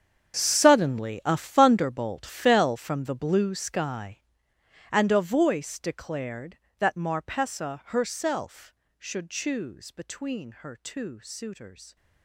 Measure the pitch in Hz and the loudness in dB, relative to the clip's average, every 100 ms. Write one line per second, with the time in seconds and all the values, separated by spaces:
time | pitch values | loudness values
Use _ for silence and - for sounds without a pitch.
0 | _ _ _ - - - 294 277 151 120 | _ _ _ -4 0 6 8 8 4 -2
1 | 113 107 147 160 - - 269 226 143 123 | -6 -4 -2 -2 2 6 8 8 2 -2
2 | 117 90 - - 247 226 151 117 - 143 | -6 -8 -12 0 4 6 4 0 -6 -6
3 | 135 131 151 190 196 190 - 185 151 120 | -4 -4 0 2 0 -4 -6 -4 -2 -4
4 | 101 101 _ _ _ _ _ _ - 208 | -10 -14 _ _ _ _ _ _ -2 0
5 | 208 208 175 262 330 170 - - 170 - | 4 2 2 2 2 0 -8 -8 -8 -8
6 | - 151 127 117 147 - _ _ 202 175 | -8 -6 -6 -8 -12 -18 _ _ -2 0
7 | 170 160 - - 269 - 151 143 - 240 | -4 -4 -4 -4 -4 -4 -8 -8 -4 -2
8 | 240 - 320 240 95 - - _ _ _ | -2 -4 -4 -4 -8 -16 -20 _ _ _
9 | - 190 170 - 302 262 143 - - - | -10 -10 -8 -6 -4 -4 -6 -12 -18 -16
10 | - - 277 247 123 117 151 117 - 285 | -16 -10 -8 -8 -10 -16 -18 -16 -14 -10
11 | 208 110 - - 226 202 104 90 - _ | -10 -12 -16 -12 -12 -12 -18 -18 -20 _
12 | _ _ | _ _